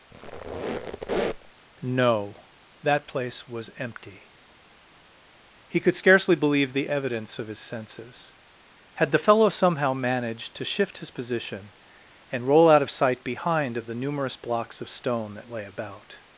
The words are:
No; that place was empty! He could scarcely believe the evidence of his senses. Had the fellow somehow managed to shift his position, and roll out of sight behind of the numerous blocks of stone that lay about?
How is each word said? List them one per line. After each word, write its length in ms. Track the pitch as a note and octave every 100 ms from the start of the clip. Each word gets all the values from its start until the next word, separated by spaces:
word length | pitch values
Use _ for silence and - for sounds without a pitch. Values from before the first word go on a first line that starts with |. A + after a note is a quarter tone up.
| _ - - - - - - - - - - - - - - - - -
No; 520 | B2+ B2+ B2 A2 G2+ G#2 - - - -
that 240 | D3 D3
place 420 | - C#3+ B2 - -
was 240 | A#2 A2 -
empty! 540 | B2+ A2 G#2+ G2 - - - - - - - - - - - - - - -
He 100 | E3+
could 160 | F3
scarcely 400 | - F#3+ F#3+ -
believe 380 | D#3+ D3 C#3+ C3+
the 160 | C3 -
evidence 500 | C#3+ C3+ A2+ A2 -
of 100 | A2
his 120 | G#2
senses. 720 | - A#2 G#2+ - A#2 - - - - - - - -
Had 160 | - D#3
the 60 | D3+
fellow 320 | - G#3+ G#3+
somehow 440 | - F3+ D3+ C#3+
managed 640 | C3 B2+ B2+ A#2+ A2+ -
to 100 | -
shift 340 | C3 - G3 -
his 100 | D#3+
position, 640 | - A#2+ A#2 - G#2 G2+ - - - - - -
and 160 | B2+ B2
roll 220 | D3 E3
out 140 | D3+
of 80 | C3+
sight 320 | - C3+ B2+
behind 520 | C3+ A#2+ F3 D#3+ C3+
of 120 | A#2 A2
the 80 |
numerous 420 | A#2 C3+ D3 C3 -
blocks 440 | - A#2 A2 -
of 80 | A#2
stone 440 | - C3 A#2 G#2+
that 160 | G#2 A#2
lay 160 | A#2
about? 560 | G2+ F#2+ G#2+ G2+ - - -